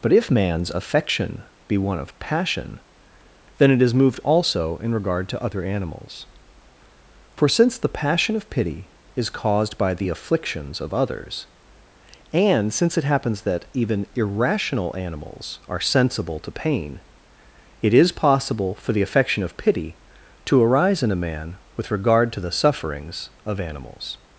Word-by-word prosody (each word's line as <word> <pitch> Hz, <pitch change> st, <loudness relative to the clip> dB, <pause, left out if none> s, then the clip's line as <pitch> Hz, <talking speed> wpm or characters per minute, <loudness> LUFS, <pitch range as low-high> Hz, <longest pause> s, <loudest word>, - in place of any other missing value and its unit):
But -, -, 0 dB
if 230 Hz, -, +6 dB
man's 90 Hz, -8 st, +1 dB
affection -, -, -1 dB, 0.2 s
be 105 Hz, -, +1 dB
one 95 Hz, -2 st, -1 dB
of -, -, -11 dB
passion, -, -, -3 dB, 0.8 s
then 135 Hz, -1 st, +8 dB
it 130 Hz, -2 st, +4 dB
is 125 Hz, -2 st, +5 dB
moved 130 Hz, -1 st, +4 dB
also 140 Hz, -, +2 dB
in 115 Hz, +4 st, -3 dB
regard 95 Hz, -4 st, -2 dB
to -, -, -6 dB
other 95 Hz, -2 st, -4 dB
animals: 95 Hz, -3 st, -7 dB, 1.1 s
for 150 Hz, -, +4 dB
since 230 Hz, -, +5 dB
the -, -, -3 dB
passion 170 Hz, +9 st, +1 dB
of 215 Hz, 0 st, -5 dB
pity 85 Hz, -4 st, -4 dB, 0.3 s
is 120 Hz, -3 st, -1 dB
caused 105 Hz, 0 st, -1 dB
by 95 Hz, -2 st, +1 dB
the 90 Hz, +1 st, -4 dB
afflictions 85 Hz, -, -3 dB
of -, -, -7 dB
others; -, -, -3 dB, 0.9 s
and 165 Hz, -, +3 dB
since 170 Hz, +4 st, +1 dB
it 165 Hz, -, +2 dB
happens 130 Hz, -7 st, 0 dB
that 85 Hz, -, -2 dB
even 110 Hz, -5 st, -1 dB
irrational 115 Hz, -, 0 dB
animals 85 Hz, -5 st, -9 dB
are -, -, -5 dB
sensible 125 Hz, -, +1 dB
to -, -, -11 dB
pain, 115 Hz, -, -4 dB, 0.8 s
it 110 Hz, 0 st, +2 dB
is 175 Hz, +8 st, +8 dB
possible 135 Hz, -, +1 dB
for 115 Hz, -, -4 dB
the 105 Hz, -2 st, +2 dB
affection 95 Hz, -, +2 dB
of -, -, -7 dB
pity -, -, -1 dB, 0.5 s
to 130 Hz, -4 st, +5 dB
arise 140 Hz, +8 st, +4 dB
in 115 Hz, -, +2 dB
a 90 Hz, -2 st, -2 dB
man 80 Hz, +1 st, -7 dB, 0.2 s
with 115 Hz, -, -7 dB
regard 115 Hz, +3 st, +3 dB
to 105 Hz, -, -6 dB
the 90 Hz, -3 st, -6 dB
sufferings 80 Hz, -, -1 dB
of 105 Hz, -2 st, -5 dB
animals. 75 Hz, -8 st, -8 dB
110 Hz, 155 wpm, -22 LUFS, 90-135 Hz, 1.1 s, then